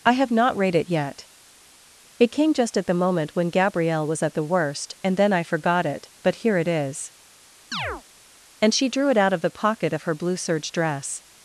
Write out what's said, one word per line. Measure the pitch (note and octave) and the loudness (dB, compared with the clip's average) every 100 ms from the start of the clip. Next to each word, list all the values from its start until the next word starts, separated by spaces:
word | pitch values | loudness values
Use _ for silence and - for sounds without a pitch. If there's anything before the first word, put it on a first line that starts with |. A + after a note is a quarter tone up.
"I | A#3 | 2
have | B3+ C4 | 2 2
not | A3+ B3 - | 4 2 2
read | F#3+ | 2
it | E3 E3 | 2 0
yet; | E3 C#3+ - - - - - - - - - - - | -2 -2 -10 -20 -20 -20 -20 -20 -20 -20 -20 -20 2
it | A#3 | 2
came | - D#4 | 4 2
just | D4 A#3 G#3+ | 2 0 -2
at | F3+ | -2
the | |
moment | F3 F3+ F3+ D3+ | 0 2 0 -2
when | F3+ F3 | -2 0
Gabrielle | F#3 G3 F3 E3 D#3+ D3+ | 2 0 0 0 0 -2
was | D#3+ | -2
at | D#3 | -2
the | - | -2
worst | D3+ F3+ D3 C#3+ - - | -2 0 0 -4 -12 -6
and | F#3+ F#3 | -2 2
then | G#3 | 2
I | F#3 | 2
forgot | E3 E3 F3 F3 | 0 -2 0 0
it | D#3+ C#3 - - | 0 -4 -10 -2
but | F#3 | -2
here | F3+ A3+ F#3 | 0 0 0
it | E3 | 0
is...." | E3 C#3 C#3+ - - - - - - - - C#5+ F#4+ - - - - - - | -2 -2 -8 -14 -16 -20 -20 -20 -20 -14 -8 -8 -10 -14 -20 -20 -20 -20 0
and | A3 | 0
she | - C4+ | 2 -2
drew | C4+ C#4 | 0 2
it | A#3 | 4
out | G3 | 2
of | F3+ | 2
the | E3 | -2
pocket | - G#3+ A3 D#3+ | 0 -2 0 -2
of | D#3+ | -2
her | - | -4
blue | D#3 F3 F3+ | -4 -2 -4
serge | - D#3 - | -2 -4 -2
dress. | - D#3+ C#3 - - - - | -2 -2 -4 -8 -12 -14 -20